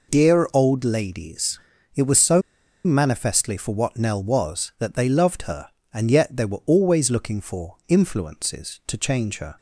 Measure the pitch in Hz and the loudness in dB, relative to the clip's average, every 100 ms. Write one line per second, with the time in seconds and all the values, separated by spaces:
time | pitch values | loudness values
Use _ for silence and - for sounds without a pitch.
0 | _ 143 156 170 165 139 135 135 123 110 | _ 4 6 4 4 2 2 2 0 -2
1 | 98 90 80 - - - _ _ _ - | -4 -8 -14 -8 -8 -8 _ _ _ -2
2 | 135 135 - 170 - _ _ _ 123 139 | 2 2 4 4 2 _ _ _ 0 2
3 | 143 117 113 - - 98 - 104 117 123 | 2 0 0 -2 -2 -6 -4 -2 -2 -2
4 | 113 101 98 131 78 85 - _ 110 - | -2 -2 -2 -2 -2 -8 -12 _ -6 -2
5 | 127 139 180 - - 98 - _ _ 113 | 0 2 2 0 -10 -10 -12 _ _ -4
6 | 113 143 - 131 110 98 - 175 185 165 | 2 4 2 -4 -6 -4 2 2 4 2
7 | 127 113 - 104 - 92 85 _ - 175 | 2 -2 -2 -8 -6 -10 -10 _ 2 2
8 | 185 - 78 - - - - - - - | 2 -2 -6 -8 -8 -8 -14 -14 -10 -6
9 | - 131 110 - 76 - | -2 -2 -4 -8 -12 -14